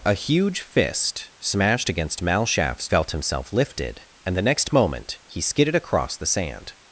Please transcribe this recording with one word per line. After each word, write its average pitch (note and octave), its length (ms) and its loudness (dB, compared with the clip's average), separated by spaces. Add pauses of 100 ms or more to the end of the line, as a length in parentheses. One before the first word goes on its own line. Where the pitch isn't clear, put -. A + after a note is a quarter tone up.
A G2+ 120 4
huge F#3 460 0
fist - 760 -2
smashed G2+ 500 2
against E2 360 -2
Mal F#2 240 2
Shaff's C#2 420 -2
felt E2 240 2
himself C#2+ 420 -4
lifted, G2 500 -2 (220)
and F#2 120 0
the F#2 60 2
next B2 300 0
moment E2+ 540 2
he - 140 -10
skidded D3 340 2
across G2 420 0
the D#2 100 -8
sand. D2+ 480 -4 (180)